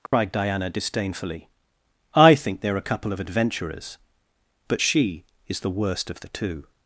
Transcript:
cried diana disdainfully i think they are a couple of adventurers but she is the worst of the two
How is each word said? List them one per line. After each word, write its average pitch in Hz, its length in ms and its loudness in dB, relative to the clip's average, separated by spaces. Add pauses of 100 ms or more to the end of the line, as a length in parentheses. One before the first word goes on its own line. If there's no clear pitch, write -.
cried 113 280 0
diana 98 380 -2
disdainfully 95 760 -6 (640)
i 156 220 10
think 104 260 -6
they 107 80 0
are 98 140 0
a - 60 -10
couple 107 240 -4
of 92 80 -6
adventurers 95 760 -4 (680)
but - 140 0
she 95 440 0 (240)
is 90 120 -6
the 92 160 -4
worst 98 340 -2
of - 100 -10
the - 80 -18
two 82 380 -8 (180)